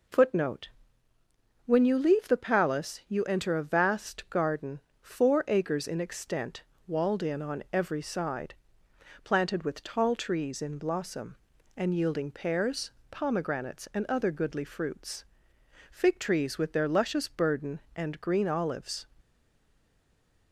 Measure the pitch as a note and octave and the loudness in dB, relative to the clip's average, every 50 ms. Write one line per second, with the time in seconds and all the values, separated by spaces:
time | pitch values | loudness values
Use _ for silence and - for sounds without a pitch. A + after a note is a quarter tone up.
0 | _ _ - - B3+ C4 - E3+ D3+ C3 A2+ - - - - - - _ _ _ | _ _ 6 6 6 6 6 0 0 0 -2 -6 -14 -18 -18 -20 -20 _ _ _
1 | _ _ _ _ _ _ _ _ _ _ _ _ _ - A#3+ B3 B3 B3+ C4 C4 | _ _ _ _ _ _ _ _ _ _ _ _ _ 4 6 6 6 6 4 4
2 | C4+ D#4+ F#4+ G#4+ - - B3 A#3+ - - A#3+ G3+ F3+ C#3+ C3 C#3+ E3 - - - | 6 6 6 6 6 2 2 2 2 2 4 4 4 4 2 -2 -4 -6 -12 -14
3 | _ _ G3+ G3+ G3+ - G3 F#3 - F#3 E3 D#3+ D3+ D3 - E3+ F3+ F#3+ G#3+ G#3+ | _ _ -2 -2 0 0 -2 -2 0 0 -2 -2 -2 0 2 4 4 4 2 -2
4 | - - - - - _ - F3+ D#3+ D#3 D#3 D3+ - C3+ C#3 D3 _ _ _ _ | -6 -12 -14 -16 -16 _ 0 0 0 0 0 -2 -6 -10 -10 -10 _ _ _ _
5 | _ - - - B3 B3+ C#4 D#4 - - A3 G3 F3+ - D3+ D3 - - E3 E3+ | _ -20 2 4 4 6 6 4 2 2 2 2 2 2 0 -2 0 -2 -4 -4
6 | F3 - - - - - F3+ D3 A#2 B2 - - _ _ _ _ _ - E3 D#3 | -4 -6 -8 -14 -6 -4 -4 -2 -2 -6 -8 -16 _ _ _ _ _ -4 -2 0
7 | E3 F#3+ G#3+ F#3+ F3+ D#3 C#3+ C#3+ D3+ D3 D3 C#3+ - _ - F#3 F3+ - D#3 D3+ | 0 0 0 0 -2 -2 -2 -4 -4 -6 -6 -8 -6 _ -2 -2 0 0 -4 -6
8 | D3+ - - F#3 E3+ D#3 C3 B2+ C#3+ - - _ _ _ _ _ _ _ _ _ | -6 -6 -6 -4 -4 -4 -4 -6 -8 -12 -14 _ _ _ _ _ _ _ _ _
9 | - - - - _ - G#3+ F#3+ F#3 F3+ G3+ F3 D#3+ D3 C#3+ - _ - - A#3 | -20 -20 -20 -20 _ 2 2 2 2 2 -2 -2 -2 -4 -6 -6 _ -6 0 0
10 | A3+ A#3 A#3+ - - - F#3 D#3+ D3+ C#3 C3 - D3+ D3 D3 C#3+ D3+ D#3 E3 F3+ | 2 2 0 -2 -2 -2 -2 -2 -2 -4 -6 -6 -8 -8 -8 -6 -4 -4 -4 -4
11 | F3 - - D3 A2+ - - - _ _ _ _ _ _ _ - F3+ F3+ F3+ E3+ | -6 -8 -10 -10 -10 -10 -14 -20 _ _ _ _ _ _ _ -2 -2 0 2 2
12 | E3 E3 D3+ D3 C#3 C#3+ - - - E3+ E3 E3+ G3 B3 C#4 - - - _ - | 2 0 0 -2 -4 -6 -10 -6 -4 -2 0 0 0 -2 -2 -4 -8 -10 _ -20
13 | - _ - - D4+ C#4+ A#3+ F#3+ D#3 - D3 C3 B2+ B2+ - - - - - G#3 | -20 _ -8 -4 -2 0 0 0 0 -2 -4 -4 -4 -8 -10 -12 -16 -6 -6 -6
14 | G#3+ - C4 B3+ A#3 F#3+ D#3 D3 D#3+ D3+ D3 D3 C#3+ - - - E3 C#3+ - - | -2 -2 -2 0 0 -2 0 -2 -4 -4 -2 -6 -8 -8 -6 -6 -4 -6 -6 -8
15 | - - - - - _ _ _ _ _ _ _ _ _ _ - - - - - | -12 -14 -14 -14 -16 _ _ _ _ _ _ _ _ _ _ -20 -20 -20 -6 2
16 | - F#4 - - - - F#3 D#3 C#3 C3 - - D#3+ D#3 - D#3 D#3 D3 D#3 F#3+ | 2 2 2 2 -2 0 2 2 2 -2 -2 -2 -4 0 0 0 0 4 2 2
17 | A#3 - - D4+ - - - - E3+ D#3 D3+ C#3+ D3 C#3+ C#3+ D#3+ _ _ - - | 2 2 -2 -4 -4 -4 -2 0 2 2 2 0 -4 -8 -8 -10 _ _ -10 -6
18 | E3+ D3+ D3+ D#3 - F3 F3 G3 G#3 F3+ D3+ E3 F3 D#3 B2+ - - - - - | -6 -6 -6 -6 -2 0 2 2 2 2 0 0 -2 -2 -4 -6 -8 -10 -10 -10
19 | - _ _ - _ _ _ _ _ _ _ _ _ _ _ _ _ _ _ _ | -10 _ _ -20 _ _ _ _ _ _ _ _ _ _ _ _ _ _ _ _
20 | _ _ _ _ _ _ _ _ _ _ | _ _ _ _ _ _ _ _ _ _